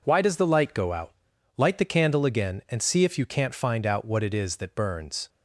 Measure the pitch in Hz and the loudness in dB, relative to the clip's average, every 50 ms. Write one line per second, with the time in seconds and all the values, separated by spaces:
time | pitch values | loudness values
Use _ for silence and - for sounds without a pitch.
0 | _ 143 151 185 196 208 175 - 185 170 160 156 151 - _ - 95 90 87 82 | _ 2 2 4 2 2 2 2 2 4 4 2 2 0 _ -4 -2 -2 -4 -6
1 | 82 - _ _ _ _ _ _ _ _ _ - 131 175 196 - 202 - - 165 | -8 -10 _ _ _ _ _ _ _ _ _ 0 0 0 2 0 -4 0 2 2
2 | 160 151 147 147 143 139 110 113 101 92 92 101 - - 127 113 - - - 180 | 2 4 2 2 0 2 0 0 -2 -2 -4 -8 -8 -8 -6 -4 -4 0 2 2
3 | 180 175 - - 127 - - 147 135 123 - - - 123 117 113 107 104 101 104 | 2 2 2 -2 -4 -2 -2 -2 -2 -2 -2 -4 -2 -2 -2 0 0 0 0 0
4 | - 110 110 110 110 101 101 107 101 92 - - 101 90 _ - 107 98 90 82 | -2 -2 0 0 0 0 0 -2 -2 -2 -4 -8 -8 -8 _ -4 -4 -2 -4 -6
5 | 78 71 - - - - _ _ | -8 -8 -10 -10 -10 -12 _ _